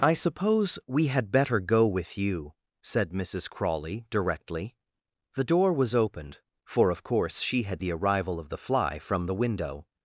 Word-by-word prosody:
"I 155 +4 +6
suppose 195 +5 +2
we 150 +4 +2
had 130 -7 -1
better 130 -4 +4
go 110 +4 +4
with 95 -4 -3
you," 90 -7 -3 0.3
said 85 - +1
Missus 95 -2 -1
Crawley 80 +9 -4
directly 90 0 -3 0.6
the 135 - +1
door 180 +7 +4
was 130 -7 +1
opened; 100 -11 -1 0.3
for - - +3
of - - -4
course - - 0
she 125 -1 +1
had 95 -2 -6
the 90 -2 -3
arrival 95 0 0
of 80 -3 -10
the - - -7
fly - - -1
from 90 -3 -2
the 95 - -2
window. 90 - -3
100 Hz, 175 wpm, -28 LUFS, 90-130 Hz, 0.6 s, I